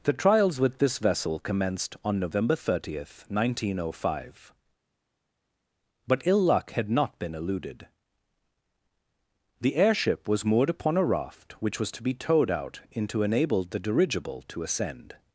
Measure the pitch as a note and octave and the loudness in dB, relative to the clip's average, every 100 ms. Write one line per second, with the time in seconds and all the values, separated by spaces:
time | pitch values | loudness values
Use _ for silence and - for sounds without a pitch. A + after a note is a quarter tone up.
0 | - C3 F#3+ A3 G3 C3 B2+ - C#3 - | 0 4 4 6 4 4 0 4 0 2
1 | G#2+ F2 E2+ D#2+ - G2 F#2+ F#2 - - | 2 2 -2 -4 -2 0 0 -2 -8 -6
2 | G#2 G2+ F2+ G2+ A2+ A#2 - F2 - D2+ | -2 -2 0 0 0 0 0 -2 -4 -8
3 | C#2+ - - G2+ A#2+ B2 G#2+ F#2+ E2 - | -10 -18 -6 -2 0 0 -4 -2 -4 -4
4 | F#2 D2+ B1+ - - _ _ _ _ _ | -4 -4 -10 -20 -20 _ _ _ _ _
5 | _ _ _ _ _ _ _ _ _ _ | _ _ _ _ _ _ _ _ _ _
6 | - C3 E3+ G3+ F3 G#2 - - G#2 B2 | -2 0 2 2 4 2 0 -6 0 0
7 | C#3 _ E2+ D#2+ E2+ F#2+ D2 B1+ - _ | 0 _ -8 -6 -4 -4 -6 -14 -20 _
8 | _ _ _ _ _ _ _ _ _ _ | _ _ _ _ _ _ _ _ _ _
9 | _ _ _ _ _ _ B2+ C#3 G#3 G#3+ | _ _ _ _ _ _ 0 4 4 4
10 | - D#2+ - G#2 G#2+ A2 C#3+ E3 D#3 F3 | 0 -2 0 0 2 2 2 0 0 0
11 | D#3 E2 C2+ - _ - A2 - G#2+ - | 0 0 -4 -14 _ -6 -4 -2 -6 -4
12 | A#2 C3 - D#3+ A2+ E2 C#2 - - A2+ | -6 -4 0 2 2 -2 -6 -14 -10 -6
13 | G#2+ A2 G#2 A2+ D#3 G#2 F2+ G2+ G2+ A#2+ | -4 -2 0 0 2 0 -2 -6 -2 0
14 | F3 F2+ - C2 - E2+ E2 - F#2 B1+ | 0 -2 -6 -10 -10 -10 -6 -4 -6 -8
15 | A#1+ - _ | -18 -20 _